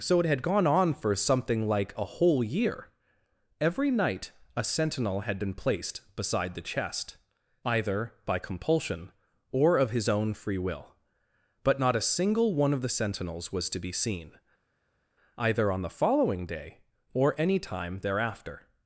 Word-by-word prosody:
So 180 Hz, -1 st, +4 dB
it 175 Hz, -, +3 dB
had 145 Hz, -5 st, +2 dB
gone 190 Hz, +6 st, +3 dB
on 165 Hz, +1 st, +4 dB
for 105 Hz, -4 st, 0 dB
something 115 Hz, +1 st, +2 dB
like 100 Hz, -2 st, 0 dB
a 105 Hz, -, -3 dB
whole 165 Hz, -8 st, +3 dB
year; 185 Hz, -, -1 dB, 0.7 s
every 175 Hz, -, +2 dB
night 200 Hz, -, 0 dB, 0.3 s
a -, -, 0 dB
sentinel 130 Hz, -12 st, 0 dB
had 100 Hz, -2 st, -3 dB
been 100 Hz, -1 st, -3 dB
placed -, -, -3 dB
beside -, -, -2 dB
the -, -, -10 dB
chest, -, -, -4 dB, 0.5 s
either 110 Hz, -1 st, -1 dB
by -, -, 0 dB
compulsion 95 Hz, -, -2 dB, 0.4 s
or 155 Hz, +7 st, +5 dB
of 135 Hz, -4 st, +3 dB
his 120 Hz, -2 st, 0 dB
own 105 Hz, 0 st, +1 dB
free 105 Hz, -2 st, -5 dB
will, 90 Hz, 0 st, -6 dB, 0.7 s
but 135 Hz, 0 st, +3 dB
not 125 Hz, -2 st, +3 dB
a 110 Hz, -, +2 dB
single 210 Hz, +3 st, +3 dB
one 145 Hz, -1 st, +3 dB
of 135 Hz, -, -1 dB
the 130 Hz, -, -2 dB
sentinels 90 Hz, -6 st, -3 dB
was 90 Hz, -2 st, -1 dB
to 95 Hz, -, -3 dB
be 90 Hz, 0 st, -7 dB
seen, 90 Hz, -5 st, -3 dB, 1.0 s
either 115 Hz, -3 st, +2 dB
on 95 Hz, 0 st, -2 dB
the 85 Hz, -, -7 dB
following 90 Hz, -2 st, +2 dB
day 80 Hz, -4 st, -10 dB, 0.3 s
or 135 Hz, +4 st, +3 dB
any 190 Hz, +4 st, +3 dB
time 90 Hz, -, -6 dB
thereafter. 100 Hz, +2 st, -3 dB
115 Hz, 160 wpm, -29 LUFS, 95-150 Hz, 1.0 s, or